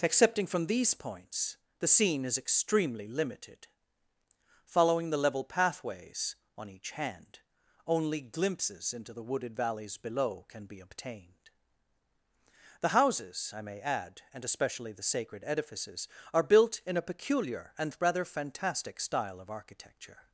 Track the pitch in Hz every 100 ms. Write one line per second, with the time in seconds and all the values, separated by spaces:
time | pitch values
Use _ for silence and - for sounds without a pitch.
0 | 165 - 226 220 190 180 165 233 240 -
1 | 127 92 - - - - _ _ - -
2 | 202 143 131 123 - - - 214 160 113
3 | 104 131 147 104 - - - _ _ _
4 | _ _ _ _ _ _ _ 175 165 165
5 | 165 147 143 131 - 180 180 - 120 92
6 | 87 - - - _ - 104 95 - -
7 | 143 87 - - _ _ _ _ - 165
8 | 156 151 123 156 196 180 120 90 - 120
9 | 110 113 113 131 123 113 117 110 104 -
10 | 117 120 127 92 - 113 101 98 90 -
11 | 131 110 87 95 - _ _ _ _ _
12 | _ _ _ _ _ _ - - 165 196
13 | 277 - 95 - - 107 104 101 127 127
14 | 90 95 - 131 117 - 131 - 113 98
15 | - 131 110 104 120 151 147 104 - 87
16 | - - - 165 151 214 226 - - 175
17 | - - - 277 156 101 - - 156 -
18 | 175 175 175 - 143 - 190 151 - -
19 | - 139 104 92 95 107 - 98 - _
20 | - - _